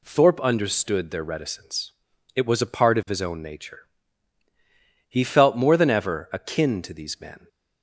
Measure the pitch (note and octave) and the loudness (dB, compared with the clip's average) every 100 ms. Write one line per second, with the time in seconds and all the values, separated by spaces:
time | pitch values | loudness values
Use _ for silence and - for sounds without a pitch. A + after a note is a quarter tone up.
0 | - - E3+ D#3+ B2+ A2+ G2+ - - G2+ | -4 4 4 4 -2 -2 -2 -4 -2 -4
1 | D#2+ E2+ D#2 D#2+ D#2+ - _ - - _ | -4 -8 -8 -8 -10 -14 _ -10 -10 _
2 | _ _ _ - A#2 A#2 A2+ - A#2 A2+ | _ _ _ -4 -2 -2 -2 2 2 2
3 | G2+ F#2+ F2+ E2 D#2 D2+ - - _ _ | -2 -6 -6 -8 -10 -14 -18 -20 _ _
4 | _ _ _ _ _ _ _ _ _ _ | _ _ _ _ _ _ _ _ _ _
5 | _ B2+ B2 C#3+ C#3 A#2+ C3 E3 D#3 G#2+ | _ -2 2 6 6 6 2 4 4 2
6 | F#2+ D#2 D#2+ - - - D3 G#2 E2+ D#2+ | 0 -6 -6 -10 -6 -2 0 -2 -8 -14
7 | D2+ - D#2 - _ _ _ _ | -14 -14 -16 -20 _ _ _ _